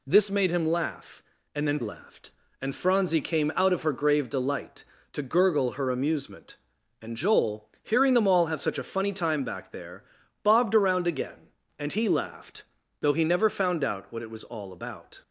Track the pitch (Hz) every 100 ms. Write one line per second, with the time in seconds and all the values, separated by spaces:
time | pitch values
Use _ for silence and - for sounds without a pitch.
0 | - 185 202 202 190 175 160 170 135 85
1 | - - _ _ _ 147 151 147 110 80
2 | - - - _ _ _ 135 135 180 190
3 | 185 160 156 160 151 - 190 180 156 127
4 | 147 147 123 135 127 135 85 - - _
5 | _ - 131 170 190 147 127 110 131 127
6 | 143 156 127 95 - - _ _ _ _
7 | 110 117 190 208 113 107 _ _ - 233
8 | 269 247 202 180 160 156 165 139 123 190
9 | 202 180 170 151 120 95 - 95 85 95
10 | _ _ _ _ 208 226 226 214 190 185
11 | 175 143 107 - - _ _ - 147 214
12 | 226 151 92 82 - - - _ _ _
13 | 147 147 160 175 214 - 185 170 131 98
14 | - 117 113 110 - 117 98 90 123 98
15 | - - _